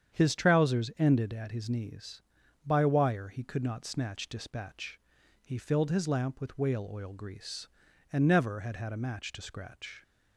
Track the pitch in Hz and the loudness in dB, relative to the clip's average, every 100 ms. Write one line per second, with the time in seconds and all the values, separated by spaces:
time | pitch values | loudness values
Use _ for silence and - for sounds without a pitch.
0 | _ - 160 - 180 165 151 123 117 - | _ 2 2 4 6 6 6 2 -2 2
1 | 151 127 107 113 110 117 107 120 104 98 | 6 6 2 -6 -6 -6 -4 -4 -6 -12
2 | - - _ _ _ _ 143 151 147 147 | -16 -20 _ _ _ _ 0 4 6 6
3 | 139 107 98 123 123 143 123 113 - - | 4 0 -6 -10 -6 -2 -2 -4 -6 -4
4 | 117 95 - 110 - 117 101 - - - | -4 -6 -10 -10 -10 -10 -10 -12 -14 -16
5 | _ _ _ _ _ 123 - 151 156 185 | _ _ _ _ _ -8 0 0 2 0
6 | 156 135 131 - 135 - 139 120 101 104 | 0 0 -2 -4 -10 -2 0 0 -4 -10
7 | 98 98 104 101 - - - _ _ _ | -10 -10 -12 -12 -12 -12 -14 _ _ _
8 | _ 139 147 180 120 104 110 101 110 107 | _ 2 6 4 2 -6 -8 -6 -6 -4
9 | 127 104 - - - - 87 - - - | -6 -6 -10 -12 -12 -12 -14 -14 -16 -16
10 | _ _ _ | _ _ _